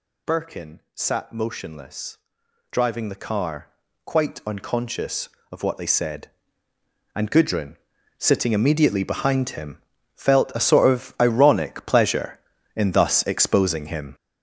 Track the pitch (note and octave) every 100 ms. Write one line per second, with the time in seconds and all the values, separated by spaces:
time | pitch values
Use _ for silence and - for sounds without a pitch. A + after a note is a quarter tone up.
0 | _ _ - D#3+ - F#2+ D#2 E2+ _ -
1 | - A#2+ - A2+ A2+ - E2 D#2 C2 -
2 | - - _ _ _ _ _ - A#2+ A2+
3 | A2 G2 - A2 E2+ D2+ - _ _ _
4 | - E3 D3 - - G#2 - A#2+ A#2+ -
5 | D#2 - - _ _ - G2 - F2+ -
6 | D#2+ D2+ - _ _ _ _ _ _ _
7 | _ - G#2+ D#3+ D#3 E2+ C#2+ D#2+ _ _
8 | _ _ - - B2 G#2 B2+ D#3 D3 G2+
9 | F#2+ E2+ C#3 C3+ B2 - D2+ C#2 _ _
10 | _ _ - C3+ - - - D3 B2+ B2+
11 | - - B2 A2+ C#3+ G#2+ D2+ - - A#2+
12 | G#2+ - - - _ _ _ - G2+ F2+
13 | E2+ - - F#2+ - G2+ F#2+ D#2+ C#2 D#2+
14 | C#2 - _ _